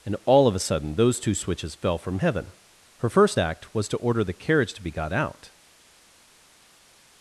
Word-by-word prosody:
And 100 - -4
all 135 +1 +7
of 110 - +2
a - - -2
sudden 75 -4 -3
those 120 +5 +3
two 110 -3 -1
switches 85 -4 -5
fell 90 -1 -2
from 90 +3 -6
heaven! - - -2 0.4
Her 120 - -2
first 200 - +5
act 80 -2 -2
was 105 -1 -3
to - - -2
order 120 -2 0
the 95 -3 -6
carriage 145 - +1
to 105 - -15
be 85 - -7
got 80 0 -6
out... - - -4
100 Hz, 190 wpm, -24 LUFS, 85-120 Hz, 0.4 s, all